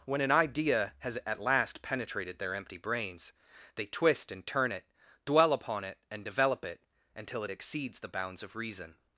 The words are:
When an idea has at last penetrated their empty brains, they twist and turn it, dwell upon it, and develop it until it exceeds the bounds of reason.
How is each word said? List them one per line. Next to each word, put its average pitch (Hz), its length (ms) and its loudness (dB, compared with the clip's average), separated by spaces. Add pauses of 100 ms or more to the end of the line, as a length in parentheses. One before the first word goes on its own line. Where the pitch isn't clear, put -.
When 139 160 0
an 135 100 2
idea 143 680 4
has 117 280 -4
at 107 120 -4
last 120 420 0
penetrated 104 580 -6
their 95 160 -4
empty 98 220 -8
brains, 101 560 -6 (420)
they 107 100 -4
twist - 460 2
and 92 140 -10
turn 131 260 0
it, 95 140 -8 (400)
dwell 156 280 8
upon 107 300 -2
it, 95 160 -10 (100)
and 107 160 -10
develop 131 400 2
it 85 160 -10 (340)
until 110 280 -6
it 101 80 -4
exceeds 120 500 -8
the 104 100 -12
bounds 92 340 -6
of 98 120 -14
reason. 95 440 -8 (180)